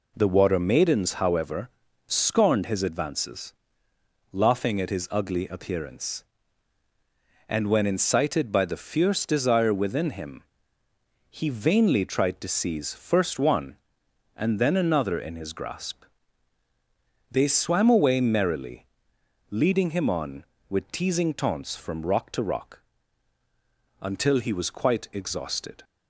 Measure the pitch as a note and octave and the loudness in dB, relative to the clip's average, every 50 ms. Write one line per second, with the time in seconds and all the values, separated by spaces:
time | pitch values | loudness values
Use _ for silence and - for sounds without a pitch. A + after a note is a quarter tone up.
0 | _ _ _ - G#2+ G2 F2+ G2 G2 G2 F#2+ F2+ F2+ F2+ A2+ D3+ F#3 E3+ D3 G#2+ | _ _ _ 0 2 6 6 6 6 6 4 2 2 2 4 4 4 4 2 2
1 | F#2 - - - G2 F2+ F2 E2 D#2+ C#2+ D#2 F2 A#2+ - _ _ _ _ _ _ | 0 -2 -2 0 0 2 2 0 -2 -4 -6 -8 -8 -10 _ _ _ _ _ _
2 | _ _ - - - - - A#3 A3 F3+ C#3 G#2 F2+ F#2+ A2+ F#2 F#2+ F2+ D2+ F2 | _ _ -4 -2 -2 0 2 4 4 4 4 2 0 -2 -2 -2 -2 -4 -2 -4
3 | D#2+ D2+ C#2 - - - A#1+ - - - _ _ _ _ _ _ _ _ _ _ | -8 -6 -6 -8 -8 -8 -10 -14 -16 -16 _ _ _ _ _ _ _ _ _ _
4 | _ _ _ _ _ _ - F#2+ G#2 A#2 B2 - - B2 G#2 G2 F#2 F2+ G2+ F#2 | _ _ _ _ _ _ -2 2 2 2 2 2 -2 -2 -2 -2 -2 -2 -4 -4
5 | F2 - - G#2+ G2 F#2 F#2 F2 F#2 - F#2 F2+ - - F#2 E2+ D2+ C2+ B1 - | -4 -2 -4 -4 -2 -2 -4 -4 -4 -4 -8 -12 -6 -6 -6 -6 -6 -8 -12 -12
6 | - - - - _ _ _ _ _ _ _ _ _ _ _ _ _ _ _ _ | -10 -10 -10 -12 _ _ _ _ _ _ _ _ _ _ _ _ _ _ _ _
7 | _ _ _ _ _ _ _ _ _ - - A2 G#2+ G2+ G#2+ G#2+ G2+ G2+ G2 F#2 | _ _ _ _ _ _ _ _ _ -4 -2 -2 2 2 2 2 4 2 0 0
8 | - - - A#2 C#3 D3+ - E3 C#3+ A2 G2+ G2 F#2+ E2+ E2 - - - - D3+ | 0 2 2 2 2 2 0 -2 -2 2 2 0 2 0 -4 -10 -10 -6 0 0
9 | F3 G3 G3 - - - D#3 D3 B2+ B2+ A#2 A2+ A2+ A2 G#2 F#2+ G2+ G2 G#2+ C#3+ | 2 2 0 -2 -2 -2 -2 0 2 2 4 4 4 2 2 2 0 -2 0 -2
10 | F3 D#3 G2 F#2+ D#2+ C#2+ C2+ A#1+ _ _ _ _ _ _ _ _ _ _ _ _ | -4 -4 -4 -6 -10 -12 -12 -16 _ _ _ _ _ _ _ _ _ _ _ _
11 | _ _ _ _ _ _ - - D#3+ D3+ B2+ G#2+ G2+ D3+ F#3+ A3+ A3+ G3+ C#3 G#2 | _ _ _ _ _ _ -8 -4 -4 -4 -4 0 0 2 4 4 4 4 4 2
12 | F#2 - - - G2+ F#2 F2+ _ - F#2 - - - F#2 D#2+ D2+ D2 - - - | 2 0 0 0 0 0 0 _ -8 -6 -4 -4 -2 -2 -4 -4 -6 -8 -12 -12
13 | - - - F3+ F3 - - - C3+ D#3 C3 E2 C#2 C#2 - _ _ _ _ _ | -2 2 2 2 2 0 -2 0 2 2 2 2 -2 -6 -16 _ _ _ _ _
14 | _ _ _ _ _ _ _ - G#2+ A2+ A2 G2 A#2+ C#3 F3+ F#3+ F3+ E3 D#3+ D3 | _ _ _ _ _ _ _ -4 -2 -2 2 2 2 2 2 2 2 2 2 2
15 | A#2+ G2+ F2 D#2+ - E2 E2+ E2 D#2+ D2+ - - C2 A#1 A#1+ - - - - _ | 2 0 -2 -2 -4 -8 -8 -8 -10 -10 -10 -8 -10 -10 -10 -10 -12 -14 -14 _
16 | _ _ _ _ _ _ _ _ _ _ _ _ _ _ _ _ _ _ _ _ | _ _ _ _ _ _ _ _ _ _ _ _ _ _ _ _ _ _ _ _
17 | _ _ _ _ _ _ - C3 C#3+ C#3+ - - - - E3+ F#3 G#3+ A#3+ A#3+ G#3+ | _ _ _ _ _ _ 0 2 2 2 2 -2 0 0 2 4 6 6 6 6
18 | D#3 C3 B2+ C3 B2+ A#2 A2 G#2+ G2 F2+ D#2+ C#2+ C2 B1 A#1+ - _ _ _ _ | 6 4 4 2 2 2 2 2 2 2 0 -2 -6 -10 -12 -14 _ _ _ _
19 | _ _ _ _ _ _ _ _ _ _ G#2 G#2+ C#3+ F#3 F3+ F#3+ F#3 E3+ C#3+ F3+ | _ _ _ _ _ _ _ _ _ _ -2 2 2 2 2 2 0 0 -2 0
20 | D#3 A2+ F2+ E2+ D#2 C#2+ C2+ C#2+ - _ _ _ _ _ F#2+ G2 - _ - - | 0 0 0 0 -2 -6 -10 -14 -16 _ _ _ _ _ -4 -4 -2 _ -6 -4
21 | F3 F#3+ F3 E3 F3 D#3+ D3 - D3 A#2 E2+ C#2+ C2+ - - - - - E2 D#2+ | -2 -2 0 0 0 -2 -2 -2 -2 -2 -2 -4 -6 -10 -12 -10 -8 -8 -6 -4
22 | D#2 F2 F#2+ G#2+ - - - - A2+ F2+ C#2 A#1+ - _ - _ _ _ _ _ | -2 0 0 0 -2 -4 -6 -4 -2 -2 -4 -4 -6 _ -20 _ _ _ _ _
23 | _ _ _ _ _ _ _ _ _ _ _ _ _ _ _ _ _ _ _ _ | _ _ _ _ _ _ _ _ _ _ _ _ _ _ _ _ _ _ _ _
24 | F#2+ G2 G2 - - C#3+ C#3+ B2+ G#2 A#2 G2+ F2 F2 - - - - C3 A#2+ G#2+ | -8 -8 -6 -2 0 2 2 2 0 -2 -4 -4 -4 -6 -8 -2 0 0 0 0
25 | - - - G2+ F#2 - - E2 C2 - - - - - - - - _ _ _ | -4 -8 -10 -10 -8 -6 -8 -8 -8 -6 -8 -8 -8 -12 -16 -18 -20 _ _ _
26 | _ | _